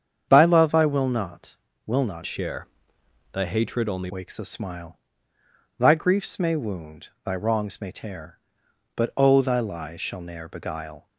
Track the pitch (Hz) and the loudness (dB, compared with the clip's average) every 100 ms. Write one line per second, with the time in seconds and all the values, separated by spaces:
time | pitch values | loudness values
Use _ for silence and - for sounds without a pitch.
0 | _ _ _ 135 170 170 160 160 156 139 | _ _ _ 8 8 6 6 4 2 2
1 | 131 120 90 80 - _ _ _ - 127 | 0 -2 -4 -10 -20 _ _ _ -4 -2
2 | 120 85 - - 85 65 - _ _ _ | -2 -4 -10 -6 -6 -6 -12 _ _ _
3 | _ _ _ 95 90 107 117 123 110 92 | _ _ _ -6 -2 -2 -2 -2 -2 -4
4 | 90 95 92 - 101 - 98 87 85 - | -6 -8 -8 -8 -6 -6 -8 -8 -12 -18
5 | _ _ _ _ _ _ _ _ 127 156 | _ _ _ _ _ _ _ _ 4 4
6 | 185 196 - - 170 160 113 92 78 78 | 2 0 -2 -4 -2 -2 -4 -6 -8 -14
7 | - _ - 92 107 110 104 - 98 - | -20 _ -6 -2 0 0 -2 -6 -10 -10
8 | 110 90 78 _ _ _ _ _ _ - | -10 -10 -14 _ _ _ _ _ _ -2
9 | 117 - 135 135 127 123 110 85 78 82 | -2 4 6 6 4 -2 -2 -6 -10 -8
10 | - 92 85 85 82 87 90 80 78 76 | -8 -8 -10 -10 -10 -10 -8 -8 -10 -14
11 | _ | _